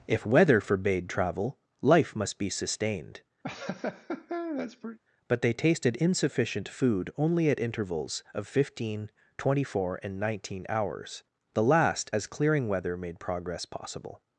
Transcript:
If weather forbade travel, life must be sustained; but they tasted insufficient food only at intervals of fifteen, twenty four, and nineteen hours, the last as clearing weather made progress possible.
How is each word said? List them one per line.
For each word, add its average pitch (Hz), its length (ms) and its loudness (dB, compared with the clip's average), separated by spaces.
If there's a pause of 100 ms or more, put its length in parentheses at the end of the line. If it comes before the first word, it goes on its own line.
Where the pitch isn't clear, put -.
If - 180 0
weather 135 340 8
forbade 95 500 0
travel, 92 480 -2 (240)
life 143 340 4
must 104 240 -4
be 101 100 -2
sustained; 90 720 -4 (2000)
but 120 140 2
they 120 100 2
tasted 139 440 2
insufficient 139 760 0
food 98 480 0
only 165 320 2
at 135 100 2
intervals 92 640 -4 (120)
of 104 140 -6
fifteen, 110 640 -2 (260)
twenty 139 240 2
four, 92 400 -2
and 95 160 -6
nineteen 98 500 -4
hours, 95 540 -4 (320)
the 110 80 2
last 135 520 4
as 104 120 -2
clearing 147 440 0
weather 90 260 -2
made 87 240 -8
progress 87 460 -6
possible. - 560 -12 (160)